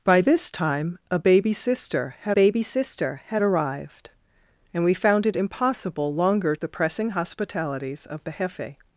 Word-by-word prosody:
By 185 -1 +7
this 335 - +3
time 160 +2 -2
a 180 - +2
baby 190 +5 +5
sister 250 +4 -2
had 205 -1 -1
baby 205 +3 +5
sister 260 - -4
had 215 -1 -1
arrived, 160 -9 -1 0.6
and 170 0 -1
we 180 +1 +4
found 210 +1 +3
it 215 - 0
impossible 190 - -2
longer 175 -1 +2
the 165 - -5
pressing 165 +8 -1
hospitalities 160 -7 -5
of 150 0 -11
the 160 0 -9
Jefe. 185 -6 -6
185 Hz, 155 wpm, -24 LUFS, 160-210 Hz, 0.6 s, By